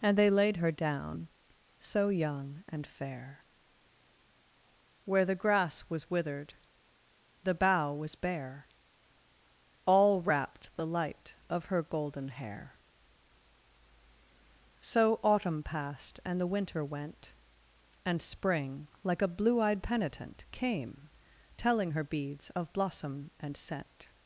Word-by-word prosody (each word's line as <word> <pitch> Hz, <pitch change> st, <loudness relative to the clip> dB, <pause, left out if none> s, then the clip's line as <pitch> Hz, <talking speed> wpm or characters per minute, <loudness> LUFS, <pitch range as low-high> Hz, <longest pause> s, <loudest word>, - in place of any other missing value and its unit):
And 205 Hz, -1 st, +5 dB
they 205 Hz, -1 st, +8 dB
laid 200 Hz, 0 st, +5 dB
her 170 Hz, -1 st, +2 dB
down, 140 Hz, -, -3 dB, 0.5 s
so 205 Hz, -1 st, +2 dB
young 150 Hz, -4 st, -2 dB
and 150 Hz, -2 st, -7 dB
fair, 135 Hz, 0 st, -10 dB, 1.6 s
Where 190 Hz, -1 st, +4 dB
the 190 Hz, +1 st, +1 dB
grass 190 Hz, -4 st, +3 dB
was 160 Hz, -3 st, -3 dB
withered, 150 Hz, -5 st, -3 dB, 0.9 s
the 185 Hz, 0 st, +2 dB
bough 175 Hz, -5 st, +4 dB
was 155 Hz, +2 st, -4 dB
bare, 145 Hz, -7 st, -5 dB, 1.2 s
All 195 Hz, +1 st, +7 dB
wrapped 150 Hz, -7 st, 0 dB
the 165 Hz, -1 st, -3 dB
light 165 Hz, -2 st, -4 dB
of 175 Hz, -1 st, -2 dB
her 180 Hz, -4 st, 0 dB
golden 145 Hz, -4 st, -4 dB
hair... 115 Hz, -6 st, -11 dB, 2.1 s
So 225 Hz, -1 st, +5 dB
autumn 195 Hz, -7 st, +3 dB
passed 145 Hz, -3 st, -3 dB
and 180 Hz, 0 st, -1 dB
the 180 Hz, -, +1 dB
winter 185 Hz, -4 st, -2 dB
went; 145 Hz, -, -9 dB, 0.7 s
And 175 Hz, -2 st, 0 dB
spring, 150 Hz, -6 st, -1 dB, 0.2 s
like 180 Hz, -1 st, 0 dB
a 200 Hz, -, +5 dB
blue 225 Hz, +6 st, +3 dB
eyed 210 Hz, -2 st, +2 dB
penitent, 235 Hz, -2 st, -3 dB
Came, 150 Hz, -, -4 dB, 0.5 s
telling 225 Hz, -7 st, +2 dB
her 155 Hz, +1 st, -1 dB
beads 145 Hz, -1 st, -5 dB
of 175 Hz, -4 st, -4 dB
blossom 155 Hz, -6 st, -3 dB
and 145 Hz, -1 st, -5 dB
scent. -, -, -4 dB
165 Hz, 120 wpm, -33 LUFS, 145-195 Hz, 2.1 s, they